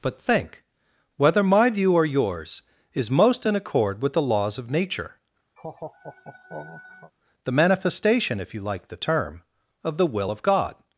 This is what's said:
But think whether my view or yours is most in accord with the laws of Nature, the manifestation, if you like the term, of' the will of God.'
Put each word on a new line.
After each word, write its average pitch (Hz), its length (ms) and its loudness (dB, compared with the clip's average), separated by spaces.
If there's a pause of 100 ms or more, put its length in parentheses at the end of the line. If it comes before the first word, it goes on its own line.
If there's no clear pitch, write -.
But - 180 -6
think 156 440 -2 (540)
whether 165 260 4
my 202 260 6
view 196 240 2
or 165 120 4
yours 107 580 -2 (300)
is 117 180 -2
most 214 340 4
in 214 100 2
accord 113 460 -2
with 139 120 -2
the 170 80 2
laws 107 360 0
of 120 140 -10
Nature, 160 480 -4 (2250)
the 127 80 -4
manifestation, 185 880 0
if 87 140 -10
you 104 80 -10
like 98 260 -6
the - 80 -14
term, 87 460 -4 (420)
of' 156 140 -6
the 180 80 2
will 104 260 -2
of 107 140 -6
God.' 196 320 0 (240)